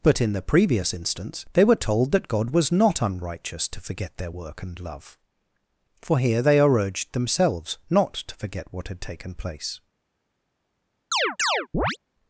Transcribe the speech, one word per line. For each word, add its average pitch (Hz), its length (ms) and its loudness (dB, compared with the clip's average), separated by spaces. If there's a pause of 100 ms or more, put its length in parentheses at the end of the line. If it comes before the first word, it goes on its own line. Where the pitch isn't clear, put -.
But, 156 160 4
in 107 140 0
the 98 80 -2
previous 147 520 2
instance, - 600 -8
they 180 100 6
were 220 120 6
told 117 360 2
that 190 160 0
God 117 240 0
was 160 200 2
not 190 300 4
unrighteous 87 680 -4
to - 100 -6
forget - 380 -8
their 87 140 -6
work 82 320 -10
and 90 180 -10
love; 80 380 -12 (840)
for 147 180 0
here 120 220 2
they 147 180 6
are 139 200 6
urged 98 320 -4
themselves 123 680 0 (120)
not 185 240 2
to - 220 -12
forget 95 360 -8
what 90 160 -8
had 92 140 -10
taken 90 320 -10
place. - 480 -10 (2500)